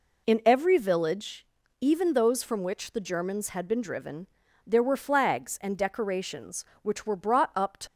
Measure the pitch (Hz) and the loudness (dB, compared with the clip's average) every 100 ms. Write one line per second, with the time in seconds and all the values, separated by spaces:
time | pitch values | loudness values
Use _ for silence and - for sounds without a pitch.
0 | _ _ - 220 226 254 339 359 190 170 | _ _ 0 4 6 6 4 4 4 2
1 | 160 196 - - _ _ _ _ 262 320 | 2 -2 -6 -16 _ _ _ _ 0 2
2 | 349 254 226 247 - 214 180 208 - 226 | 2 4 4 2 -4 -4 -4 -6 -8 -10
3 | 180 170 180 208 202 226 180 226 196 127 | -4 -4 -2 -6 -6 -8 -2 -4 -2 -8
4 | 143 147 190 _ _ _ - 226 240 277 | -8 -12 -14 _ _ _ 0 2 2 -2
5 | - 285 233 127 131 - 196 190 196 - | 0 2 2 0 -4 -8 -6 -2 -4 -4
6 | 202 185 190 147 104 - - _ 208 208 | -4 -4 -6 -10 -10 -12 -14 _ -6 -4
7 | 214 196 202 254 311 190 196 - - | -4 -4 2 2 2 0 -2 -4 -18